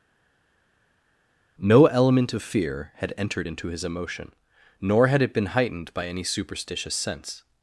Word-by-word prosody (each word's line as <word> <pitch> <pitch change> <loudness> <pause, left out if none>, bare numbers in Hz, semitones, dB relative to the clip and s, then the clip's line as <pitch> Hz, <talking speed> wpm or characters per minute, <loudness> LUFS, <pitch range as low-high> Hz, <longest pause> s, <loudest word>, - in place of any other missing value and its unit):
No 115 - +9
element 125 -1 +3
of 110 - -5
fear - - -4
had - - -6
entered 100 -3 -4
into 85 +1 -8
his 85 +1 -7
emotion; 85 0 -8 0.5
nor 105 +6 +4
had 140 +1 +3
it 125 - +1
been 105 -2 -2
heightened 105 -11 -2
by 90 -1 -5
any 90 +1 -8
superstitious - - -4
sense. - - -6
100 Hz, 140 wpm, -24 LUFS, 90-125 Hz, 0.5 s, No